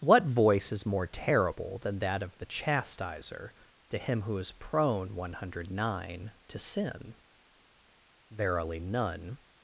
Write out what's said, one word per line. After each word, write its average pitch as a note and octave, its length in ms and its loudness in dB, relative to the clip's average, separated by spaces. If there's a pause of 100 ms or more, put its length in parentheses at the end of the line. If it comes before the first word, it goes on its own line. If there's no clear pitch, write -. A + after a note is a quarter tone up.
What G3+ 220 8
voice A2+ 480 6
is G#2+ 120 -4
more G2 220 0
terrible F#2+ 760 0
than G2+ 160 -2
that G2 240 -2
of F#2 160 -10
the - 80 -10
chastiser - 1040 -4 (360)
to G#2+ 100 -4
him A2+ 240 0
who G#2 140 -2
is F#2 120 -4
prone G#2+ 640 0
one F2+ 200 -6
hundred F2+ 360 -8
nine, F#2 640 -4 (160)
to - 100 -10
sin? - 580 -2 (1120)
Verily F2 500 -2
none. F#2 560 -4 (280)